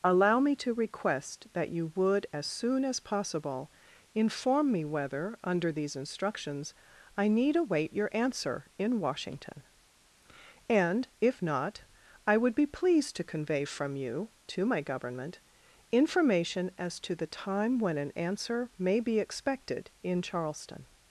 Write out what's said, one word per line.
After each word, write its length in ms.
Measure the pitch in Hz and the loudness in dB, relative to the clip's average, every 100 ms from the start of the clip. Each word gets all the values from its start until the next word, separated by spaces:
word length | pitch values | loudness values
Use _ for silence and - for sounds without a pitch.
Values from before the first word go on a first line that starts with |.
Allow 360 | 185 180 202 233 | 4 6 6 6
me 160 | 285 277 | 2 2
to 160 | 247 | -2
request 720 | 233 220 - 190 139 - - - | -2 -2 -2 -2 -2 -4 -16 -8
that 160 | 175 160 | -4 -2
you 220 | 170 165 | -2 -4
would, 300 | 185 190 202 - | 0 2 2 0
as 140 | 147 147 | -6 -6
soon 360 | - 240 262 | -4 0 0
as 160 | 269 247 | 0 -4
possible, 720 | - 202 202 160 151 131 143 _ - - _ | -4 -4 -2 -6 -6 -8 -10 _ -20 -20 _
inform 560 | 214 220 - 262 277 294 | 0 0 2 2 4 4
me 120 | 196 | 2
whether, 540 | 151 151 139 135 185 233 | 0 -2 -2 -4 -4 -6
under 280 | 185 180 165 | -2 0 0
these 240 | 156 147 | 0 -4
instructions, 800 | 139 139 - 196 - - 143 147 - - - - | -6 -10 -4 -4 -4 -8 -8 -8 -14 -20 -20 -10
I 120 | - 208 | 0 4
need 280 | 214 269 | 4 4
await 380 | 320 285 160 156 | 2 2 0 0
your 160 | 190 208 | -2 -2
answer 540 | 214 254 - 143 123 - - | 0 0 -2 -4 -4 -8 -4
in 200 | 208 240 | 0 0
Washington; 600 | 147 147 - 135 - - - _ _ _ _ _ - - - - - | 0 -2 -8 -10 -14 -18 -20 _ _ _ _ _ -20 -20 -20 -16 2
and, 400 | 220 170 208 254 _ | 4 4 2 -2 _
if 220 | 233 - | 2 2
not, 420 | 170 139 160 - - - - - | 0 0 -2 -8 -20 -20 -20 -6
I 120 | - 214 | 2 4
would 180 | 247 | 4
be 100 | 233 | 2
pleased 500 | 294 - 359 330 - - | 0 2 4 4 2 -8
to 60 | |
convey 400 | 175 156 151 147 | -6 -4 -2 -2
from 300 | 143 - 143 | -2 -4 -4
you, 340 | 139 131 131 220 _ - | -2 -4 -4 -6 _ -10
to 180 | - | -2
my 160 | 214 202 | 0 0
government, 580 | 143 131 123 127 139 - _ _ - - _ | -2 -6 -6 -8 -10 -12 _ _ -20 -20 _
information 800 | 233 311 370 302 180 170 185 185 - | 4 4 4 4 4 2 -2 -4 -4
as 220 | 175 - | -8 -8
to 120 | - | -6
the 140 | 170 160 | -4 -4
time 500 | - 202 196 220 254 | -6 -4 0 0 2
when 200 | 202 151 | 2 0
an 140 | 143 | -4
answer 540 | - 170 202 - 240 240 - | -4 -4 -4 -4 -4 -4 -2
may 200 | 185 214 | 2 2
be 200 | 233 220 | 2 0
expected 720 | - - - 269 - 120 - _ | 0 -4 -2 -4 -4 -8 -8 _
in 220 | 180 180 | -2 -2
Charleston. 640 | 180 180 160 151 - - 135 _ _ | 0 -2 -4 -6 -12 -16 -18 _ _